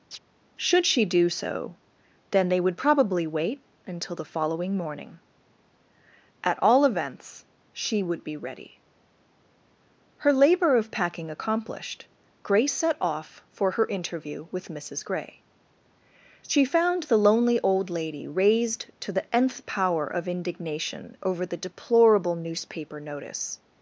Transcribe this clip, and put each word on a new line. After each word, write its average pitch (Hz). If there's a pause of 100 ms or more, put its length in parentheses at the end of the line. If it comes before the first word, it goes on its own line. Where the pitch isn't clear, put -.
(600)
Should 349
she 220
do 175
so, - (540)
then 190
they 180
would 180
probably 208
wait 160 (240)
until 175
the 160
following 165
morning. 156 (1200)
At -
all 262
events 165 (300)
she -
would 170
be 151
ready. - (1400)
Her 285
labor 294
of 220
packing 175
accomplished, - (340)
Grace 240
set 320
off 156
for 190
her 220
interview 160
with 185
Missus 147
Gray. - (1040)
She 285
found 349
the 220
lonely 233
old 190
lady 160
raised 214 (100)
to 190
the -
nth 254
power 175
of 175
indignation 170
over 180
the 175
deplorable 202
newspaper 165
notice. 147 (240)